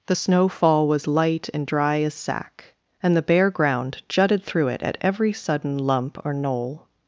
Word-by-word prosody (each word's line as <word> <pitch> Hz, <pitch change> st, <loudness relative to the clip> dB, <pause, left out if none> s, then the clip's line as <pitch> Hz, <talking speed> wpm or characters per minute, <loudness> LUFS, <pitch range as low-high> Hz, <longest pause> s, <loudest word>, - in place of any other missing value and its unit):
The 185 Hz, -, +2 dB
snowfall 180 Hz, -4 st, +3 dB
was 150 Hz, -1 st, 0 dB
light 160 Hz, +2 st, 0 dB
and 145 Hz, -2 st, -3 dB
dry 150 Hz, +1 st, +1 dB
as 150 Hz, 0 st, -2 dB
sack, 325 Hz, -, -8 dB, 0.3 s
and 175 Hz, -2 st, +3 dB
the 165 Hz, -, +2 dB
bare 180 Hz, +5 st, +4 dB
ground 135 Hz, -6 st, -1 dB
jutted 195 Hz, +1 st, +3 dB
through 160 Hz, -8 st, -1 dB
it -, -, -5 dB
at -, -, -4 dB
every 210 Hz, +3 st, +1 dB
sudden 145 Hz, -8 st, -3 dB
lump 135 Hz, 0 st, -1 dB
or 145 Hz, -, -3 dB
knoll. 135 Hz, 0 st, -5 dB
150 Hz, 180 wpm, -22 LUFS, 145-180 Hz, 0.3 s, bare